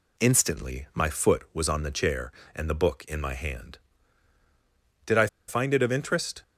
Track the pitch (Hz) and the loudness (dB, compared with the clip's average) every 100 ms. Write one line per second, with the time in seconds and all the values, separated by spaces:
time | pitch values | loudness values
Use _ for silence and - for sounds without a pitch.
0 | _ _ 123 131 - 80 65 64 67 85 | _ _ 4 4 2 -4 -8 -10 -8 -2
1 | 78 - - 82 - 82 78 76 76 65 | -2 2 2 2 0 -4 -2 -2 -2 -2
2 | 85 65 62 - - - 78 76 87 - | -2 -2 -8 -14 -16 -8 -6 2 0 0
3 | - 78 71 67 76 60 - - _ _ | -10 -6 -6 -6 -8 -8 -14 -20 _ _
4 | _ _ _ _ _ _ _ _ _ _ | _ _ _ _ _ _ _ _ _ _
5 | - 113 107 _ - 117 135 139 123 131 | 2 4 4 _ -6 -2 2 2 2 0
6 | - 170 - - _ | 0 -2 -2 -10 _